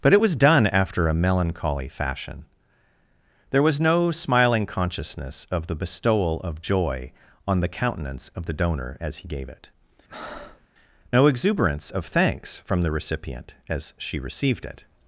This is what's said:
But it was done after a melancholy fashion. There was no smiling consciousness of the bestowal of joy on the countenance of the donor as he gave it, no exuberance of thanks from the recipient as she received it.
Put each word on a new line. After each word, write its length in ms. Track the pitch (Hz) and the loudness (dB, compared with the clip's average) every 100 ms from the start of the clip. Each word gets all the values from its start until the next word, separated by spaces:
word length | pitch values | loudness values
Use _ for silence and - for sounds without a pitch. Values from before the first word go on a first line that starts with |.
But 120 | 139 | 6
it 80 | 202 | 6
was 140 | 220 | 4
done 320 | 139 139 160 104 | 4 6 6 4
after 400 | 95 95 - 80 | 2 0 2 2
a 60 | |
melancholy 760 | 80 90 92 85 82 78 71 65 | 2 2 2 0 -2 -2 -2 -6
fashion. 580 | - 67 65 - 62 - _ _ _ _ _ _ _ _ _ _ | -6 -6 -6 -10 -14 -16 _ _ _ _ _ _ _ _ _ _
There 100 | 135 | 2
was 180 | 151 147 | 4 4
no 320 | 160 170 175 | 4 4 2
smiling 540 | 170 - 123 123 117 | 0 2 4 4 2
consciousness 800 | 101 - 90 - 76 - 67 - - | 0 -2 -2 -2 -8 -8 -8 -10 -4
of 160 | 87 80 | -4 -2
the 80 | |
bestowal 640 | 80 95 - 117 110 87 82 | -4 -4 -2 2 2 2 -2
of 240 | 87 78 | -4 -8
joy 500 | - 95 82 65 67 _ _ _ - | 0 0 2 -4 -10 _ _ _ -2
on 140 | 92 | 0
the 80 | 87 | 0
countenance 640 | - 123 - 71 67 - - | -2 -4 -4 -8 -8 -10 -10
of 100 | 82 | -8
the 80 | |
donor 420 | 76 85 76 62 62 | -2 0 0 -6 -8
as 180 | 80 - | -8 -8
he 100 | 82 | -8
gave 200 | 73 65 | -8 -8
it, 220 | - - _ _ _ _ - - - - - _ _ _ _ _ | -14 -20 _ _ _ _ -16 -14 -14 -18 -20 _ _ _ _ _
no 140 | 123 147 | 6 6
exuberance 640 | 123 190 202 90 76 - | 4 0 2 0 0 -4
of 160 | 95 | -6
thanks 540 | - 165 180 73 - - | -2 0 0 -2 -8 -10
from 220 | - 90 | -2 0
the 80 | 85 | 2
recipient 640 | 78 - 78 - 64 - - - | 0 -4 -6 -6 -12 -14 -20 -8
as 260 | 76 - _ | -6 -6 _
she 220 | - 71 | -8 -6
received 460 | 64 - 139 120 | -6 -2 -2 -2
it. 200 | - - - _ | -6 -16 -20 _